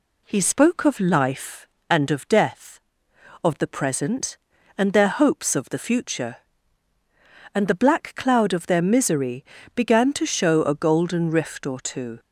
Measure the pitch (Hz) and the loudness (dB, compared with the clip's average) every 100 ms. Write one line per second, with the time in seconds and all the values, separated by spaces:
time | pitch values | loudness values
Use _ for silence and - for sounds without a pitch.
0 | _ _ _ 208 175 - 311 - 302 - | _ _ _ -2 -2 4 2 4 -2 0
1 | 180 160 131 139 - - - _ _ 170 | 0 2 0 -4 -12 -18 -20 _ _ 0
2 | 139 147 - 214 151 - - - _ _ | 2 -2 2 2 2 -4 -20 -20 _ _
3 | _ _ - - 170 - 156 - 139 123 | _ _ -20 -4 -4 -2 -6 -4 -4 -2
4 | 143 254 - - _ _ _ - 196 202 | -4 -4 -8 -12 _ _ _ -4 0 2
5 | 202 - 285 - - 147 123 139 - 240 | 2 4 2 2 -4 -4 -4 -10 -4 -4
6 | - - 120 - _ _ _ _ _ _ | -4 -8 -8 -10 _ _ _ _ _ _
7 | _ _ _ - - 202 202 185 254 330 | _ _ _ -20 -8 -4 -2 2 2 2
8 | - - 262 247 208 180 - 175 175 247 | -4 -4 0 2 2 -2 0 0 2 2
9 | 254 151 131 123 _ - - - 233 226 | 2 -2 -2 -8 _ -20 -8 -6 2 4
10 | 254 285 320 - 180 160 - 147 160 156 | 2 0 -4 0 2 2 2 0 2 2
11 | 175 175 165 160 156 - 147 127 - 143 | 0 -2 0 0 -2 -10 -10 -10 -10 -10
12 | 120 113 _ | -10 -12 _